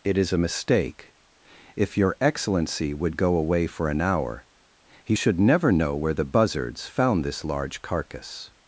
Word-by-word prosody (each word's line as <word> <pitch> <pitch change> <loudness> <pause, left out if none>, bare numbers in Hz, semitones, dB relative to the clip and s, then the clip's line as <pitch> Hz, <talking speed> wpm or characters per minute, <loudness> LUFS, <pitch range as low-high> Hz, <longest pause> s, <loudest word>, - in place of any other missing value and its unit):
"It 100 -1 0
is 95 -2 +1
a - - +2
mistake. 85 0 -1 0.6
If - - -1
your 95 -3 +2
Excellency 95 - 0
would 80 +2 -3
go 90 -2 +2
away 85 +1 +1
for 80 0 -4
an 75 +1 -1
hour 95 +1 -2 0.6
he - - 0
should 105 -3 +2
never 150 - +5
know 80 -4 +1
where 80 +1 -1
the 80 - -1
buzzards - - 0
found 125 - +1
this 70 - -5
large 70 -3 -5
carcass." - - -7
85 Hz, 165 wpm, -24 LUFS, 75-95 Hz, 0.6 s, never